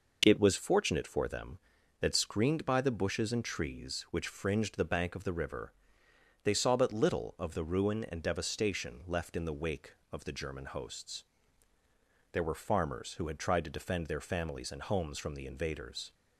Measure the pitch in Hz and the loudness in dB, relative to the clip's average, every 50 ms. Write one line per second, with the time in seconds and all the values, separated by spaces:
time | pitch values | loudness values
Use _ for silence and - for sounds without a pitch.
0 | _ _ _ _ - 107 104 - 101 98 - - - - 170 202 - - 90 69 | _ _ _ _ 8 8 8 10 8 6 6 4 0 2 2 2 4 2 0 0
1 | - - - 73 67 62 60 60 57 60 - - _ _ _ _ _ _ _ _ | -2 -2 -2 -2 0 0 -2 -6 -8 -10 -12 -16 _ _ _ _ _ _ _ _
2 | - 87 - - - - - 104 110 139 160 151 - - 131 127 131 139 120 98 | 0 2 2 2 0 0 2 2 4 4 2 2 0 2 2 4 4 2 2 2
3 | 98 98 - - 113 104 120 120 113 - - - 82 73 - 62 62 - - - | 0 0 2 0 0 0 0 -2 -2 -2 -2 -2 -2 -2 -4 -8 -8 -8 -8 -8
4 | - - - 82 - - - - - 98 101 110 110 98 - - 90 80 - 87 | -6 -2 -2 -2 -2 -2 -10 -4 0 2 2 2 0 0 0 -2 0 2 2 0
5 | 87 87 - 95 92 98 87 82 76 69 - 60 55 - _ _ _ _ _ _ | 0 -2 -4 -4 -4 -4 -2 -2 -2 -4 -4 -8 -8 -10 _ _ _ _ _ _
6 | _ _ _ _ _ _ _ _ _ 104 101 - - 131 127 123 131 113 104 107 | _ _ _ _ _ _ _ _ _ 0 2 4 4 4 6 6 4 2 4 2
7 | 139 180 - - 57 - - - 87 85 78 90 80 78 90 95 98 101 107 110 | 4 4 4 0 -4 -6 -6 -6 -6 -4 -2 -4 -2 2 4 4 4 4 2 0
8 | 110 - 85 85 78 87 85 87 85 - - - 110 104 90 - - 65 60 65 | -4 -4 -6 -4 -2 -2 -2 0 -2 -4 0 2 2 2 2 0 -6 -6 -10 -12
9 | 85 87 87 87 85 - - 87 85 80 76 71 80 80 73 69 - - - _ | -6 -2 -2 -2 -2 -2 -4 -4 -2 -2 -2 -2 -2 -2 -2 -4 -8 -20 -20 _
10 | _ _ - 76 - - 73 - - 69 67 67 67 - - 71 65 - - - | _ _ -10 -8 -8 -8 -8 -6 -6 -6 -6 -8 -10 -8 -6 -8 -8 -6 -10 -12
11 | - - - - - _ _ _ _ _ _ _ _ _ _ _ _ _ _ _ | -12 -10 -12 -12 -12 _ _ _ _ _ _ _ _ _ _ _ _ _ _ _
12 | _ _ _ _ _ _ - 92 82 80 78 - - - 110 98 82 71 64 55 | _ _ _ _ _ _ -2 -2 0 0 -2 -4 0 2 2 2 2 0 -2 -8
13 | - - - - 90 78 78 - - - 90 87 78 76 71 73 - - 92 87 | -10 -12 -8 -6 -4 -4 -4 -4 0 2 2 2 2 -2 -8 -8 -4 -2 -2 -2
14 | 82 76 80 71 - - 95 85 85 80 71 64 64 - - 71 - - 107 95 | 0 -2 -4 -6 -4 -4 -2 -2 -2 -4 -6 -6 -8 -8 -10 -10 -4 0 0 0
15 | 82 76 71 - - 82 73 69 67 65 64 65 82 80 76 65 60 58 - - | 0 -2 -6 -6 -6 -6 -6 -6 -8 -10 -6 -4 -2 -2 -2 -4 -8 -10 -10 -12
16 | - - _ _ _ _ _ | -12 -12 _ _ _ _ _